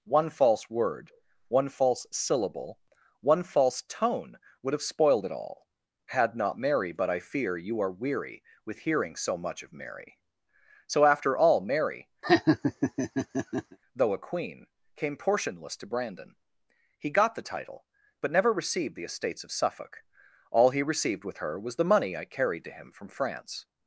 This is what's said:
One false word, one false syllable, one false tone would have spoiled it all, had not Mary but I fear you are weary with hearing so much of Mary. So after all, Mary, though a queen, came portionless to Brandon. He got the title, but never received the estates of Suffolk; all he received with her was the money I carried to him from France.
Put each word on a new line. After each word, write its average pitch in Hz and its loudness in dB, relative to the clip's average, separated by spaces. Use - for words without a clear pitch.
One 151 2
false 113 4
word, 101 -2
one 135 2
false 131 0
syllable, 92 -2
one 156 4
false 131 2
tone 202 -4
would 135 0
have 147 -4
spoiled 135 4
it 87 -4
all, - -10
had 117 0
not 104 -2
Mary 120 0
but 90 -2
I 90 0
fear 101 -4
you 98 -6
are 95 0
weary 92 -6
with 107 -10
hearing 120 -2
so 95 -4
much 85 -6
of - -20
Mary. 60 -14
So 147 4
after 147 4
all, 147 6
Mary, 107 -4
though 120 2
a 92 -2
queen, 98 -8
came 147 -4
portionless 104 -4
to - -14
Brandon. 101 -8
He 147 -6
got 214 2
the 110 -8
title, - -10
but 143 -2
never 202 4
received 156 -4
the 85 -8
estates - -6
of - -18
Suffolk; - -4
all 123 6
he 143 -2
received 139 -2
with 95 -8
her 80 -6
was 120 -8
the 170 0
money 107 -2
I 82 -8
carried 95 -4
to - -14
him 71 -18
from - -18
France. - -8